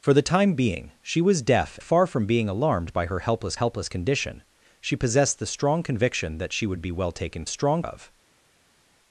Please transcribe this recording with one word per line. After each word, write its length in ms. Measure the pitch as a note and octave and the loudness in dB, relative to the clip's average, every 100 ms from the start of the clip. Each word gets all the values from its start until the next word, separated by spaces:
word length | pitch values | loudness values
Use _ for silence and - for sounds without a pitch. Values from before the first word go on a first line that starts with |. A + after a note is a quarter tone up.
For 140 | - | 6
the 80 | C#3 | 4
time 320 | C#3+ F3+ G3+ | 4 2 4
being 360 | C#3 B2 E2 - _ | 4 0 0 -8 _
she 180 | - D#3+ | -4 2
was 220 | F3+ F3+ | 2 2
deaf 340 | A#2+ A2+ D2+ - | 4 2 2 -8
far 280 | - E3 F#3 | 0 2 4
from 200 | B2+ G#2 | 0 0
being 220 | A#2 G#2 | 2 0
alarmed 460 | G2 D#3 G2 E2+ | 0 0 0 -2
by 100 | F#2 | -2
her 160 | E2+ F#2 | -2 -2
helpless 340 | - A2+ G2 | -2 -2 -4
helpless 320 | - A#2+ G#2 - | -2 -2 -2 -6
condition, 580 | F#2 F2+ C#3 - A1+ _ _ _ _ | -4 -2 -2 -4 -10 _ _ _ _
she 160 | - D#3 | -6 -2
possessed 440 | B2+ A#2+ C#3 - | 2 2 2 -2
the 60 | A2 | -6
strong 380 | - C#3+ E3 | -2 0 0
conviction 540 | D#3+ A#2 B2 - E2+ D#2+ | -2 0 0 0 -6 -6
that 160 | E2+ | -6
she 120 | - G#2+ | -4 -4
would 140 | F2+ | -4
be 100 | F2+ | -4
well 220 | E2+ F2+ | -2 -4
taken 340 | - E2+ E2 D#2 | -4 -8 -8 -10
strong 380 | - C#3+ D#3+ | -2 0 0
of. 320 | A#2 - - _ _ _ _ _ _ _ _ _ _ | -4 -10 -20 _ _ _ _ _ _ _ _ _ _